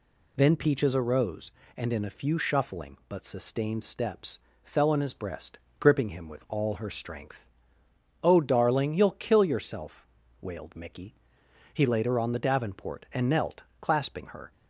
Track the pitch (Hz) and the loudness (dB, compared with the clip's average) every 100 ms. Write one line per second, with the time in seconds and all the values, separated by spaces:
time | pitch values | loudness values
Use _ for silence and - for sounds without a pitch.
0 | _ _ _ - 139 160 156 135 139 131 | _ _ _ 2 4 4 0 2 2 2
1 | 120 131 104 80 - _ - - 120 113 | 2 2 0 -4 -14 _ -20 -6 -2 -2
2 | 104 - 139 160 - 143 127 90 71 73 | -4 -4 -2 -2 0 0 -2 -8 -12 -16
3 | _ 98 - 95 - - 107 110 - - | _ -6 -6 -2 -2 0 -2 -4 -4 -4
4 | 117 - - - _ _ - 143 151 147 | -4 -4 -8 -8 _ _ -4 0 2 2
5 | 143 - 101 73 - - _ _ 147 139 | -2 -4 -6 -6 -10 -12 _ _ 6 6
6 | 110 82 82 76 - 107 107 101 104 - | 0 -6 -10 -14 -6 -2 -2 -2 -6 -6
7 | - 78 - - _ _ _ _ _ _ | -8 -12 -14 -20 _ _ _ _ _ _
8 | _ _ 165 180 135 123 120 131 139 160 | _ _ 4 6 6 4 4 4 0 2
9 | 202 - - 220 190 127 - 90 78 - | 2 2 2 4 4 0 -2 -4 -10 -16
10 | _ _ _ _ 92 85 76 - 85 - | _ _ _ _ -10 -8 -12 -12 -12 -12
11 | 95 _ _ _ _ _ - - 131 113 | -16 _ _ _ _ _ -12 0 2 2
12 | 117 123 117 120 131 135 110 - - 71 | 2 0 0 0 0 0 -2 -8 -10 -10
13 | - 127 123 156 85 - - _ - 151 | -8 -2 0 0 -2 -8 -20 _ -2 0
14 | - - 76 78 69 _ | -2 -8 -14 -16 -18 _